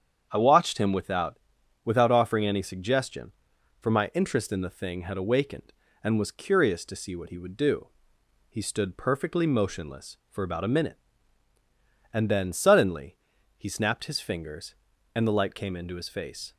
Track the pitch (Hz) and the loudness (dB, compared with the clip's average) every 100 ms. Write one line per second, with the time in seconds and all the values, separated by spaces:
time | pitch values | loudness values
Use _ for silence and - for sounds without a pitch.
0 | _ _ _ 104 123 160 - - 101 95 | _ _ _ 2 6 6 6 0 0 0
1 | - 92 80 - _ _ _ _ 113 113 | -2 -2 -2 -6 _ _ _ _ 0 4
2 | 120 120 117 110 104 101 95 92 95 131 | 6 6 4 2 0 0 -4 -8 0 0
3 | - - 57 _ _ _ _ _ 117 110 | 0 -12 -14 _ _ _ _ _ 2 2
4 | 101 170 190 123 - 98 90 - 95 90 | 2 0 0 0 -2 -4 -4 -6 -8 -6
5 | 87 98 98 127 147 - - _ _ _ | -6 -6 2 2 0 -10 -16 _ _ _
6 | 107 110 101 - - 196 127 85 - 95 | 0 0 0 -6 0 4 4 0 -8 -12
7 | - 87 80 87 90 101 147 98 - _ | -10 -10 -10 -12 -12 -2 0 0 -6 _
8 | _ _ _ _ _ 113 - - 98 - | _ _ _ _ _ -8 -4 -2 -4 -2
9 | - 139 165 175 165 120 98 - 76 67 | -2 -2 -2 0 2 2 0 -4 -12 -14
10 | - - _ - 92 82 98 147 127 - | -16 -20 _ -6 -4 -2 0 0 0 -8
11 | _ _ _ _ _ _ _ _ _ _ | _ _ _ _ _ _ _ _ _ _
12 | _ 113 107 101 92 90 190 202 98 80 | _ -2 0 0 0 0 6 6 4 -2
13 | 76 _ _ _ _ _ 104 - 110 120 | -12 _ _ _ _ _ -10 -2 -2 -2
14 | - 147 - 87 76 78 - _ _ _ | -6 -8 -6 -8 -8 -12 -14 _ _ _
15 | _ 117 113 104 98 - 101 90 87 90 | _ -2 2 2 0 -4 -8 -6 -8 -10
16 | - 101 73 - - | -8 -8 -8 -12 -14